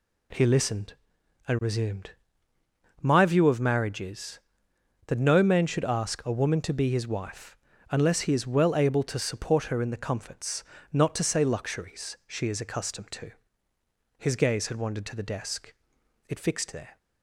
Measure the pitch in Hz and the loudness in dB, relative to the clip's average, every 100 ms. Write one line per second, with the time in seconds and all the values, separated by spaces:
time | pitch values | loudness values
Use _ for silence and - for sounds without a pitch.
0 | _ _ _ - 127 131 - 104 101 - | _ _ _ 0 4 4 2 -6 -8 -16
1 | _ _ _ _ - 120 113 107 110 98 | _ _ _ _ -4 -2 0 -2 -2 -4
2 | - - _ _ _ _ _ _ _ _ | -10 -20 _ _ _ _ _ _ _ _
3 | 135 160 185 175 156 120 123 120 110 101 | 4 6 6 6 6 4 2 2 0 -6
4 | 95 107 - - _ _ _ _ _ _ | -10 -10 -14 -16 _ _ _ _ _ _
5 | - 120 139 165 196 180 170 - - 117 | -4 2 6 6 6 4 2 -2 0 0
6 | 110 - 123 117 139 160 - 139 131 127 | -2 -6 -4 0 2 2 0 0 0 0
7 | 117 104 95 - - _ _ _ _ 139 | -2 -6 -6 -14 -20 _ _ _ _ 2
8 | 151 170 - 135 123 131 170 160 139 143 | 2 2 0 0 2 2 2 4 2 2
9 | 139 123 - - - 156 - 123 120 117 | -2 -6 -6 -8 0 0 2 -2 -2 -4
10 | - 123 - - - - - - - 143 | -4 -4 -6 -12 -10 -10 -12 -20 -4 2
11 | 156 - 170 160 139 110 - - 90 - | 2 2 -2 2 2 0 -4 -10 -10 -14
12 | - - _ - 117 104 110 - - - | -14 -14 _ -4 -4 -4 -6 -6 -6 -10
13 | 104 - - - _ _ _ _ _ _ | -14 -14 -14 -18 _ _ _ _ _ _
14 | _ _ 147 123 131 113 - 113 113 107 | _ _ -4 0 2 0 -4 -4 -4 -4
15 | 101 113 98 98 - - - _ _ _ | -8 -10 -8 -8 -8 -10 -12 _ _ _
16 | _ _ _ - - 160 - 85 - _ | _ _ _ -4 -4 -4 -8 -10 -16 _
17 | _ _ | _ _